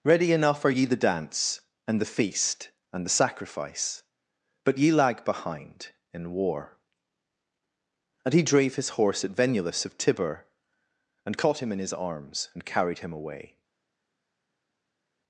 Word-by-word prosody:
Ready 170 +3 +6
enough 150 -3 +3
are 140 - +6
ye 130 0 +3
the 130 -1 +1
dance, 80 - 0 0.3
and 110 -1 0
the - - +1
feast, - - 0 0.2
and 90 -1 -6
the - - -7
sacrifice; - - 0 0.6
but 135 0 +2
ye 150 +4 +6
lag 135 -7 +3
behind - - -6 0.2
in 85 0 -10
war." 95 +1 -4 1.5
And - - -1
he 170 - +8
drave 140 -4 +4
his 140 -2 -2
horse 100 -2 +1
at 95 - -5
Venulus 110 -6 +1
of - - -12
Tibur, - - 0 0.8
and 105 - -5
caught 150 -3 +1
him 115 -4 -3
in 95 - -5
his 95 - -4
arms, 80 -6 -6
and - - -14
carried 85 -1 -1
him 90 - -10
away. 75 0 -12
120 Hz, 145 wpm, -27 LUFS, 90-145 Hz, 1.5 s, he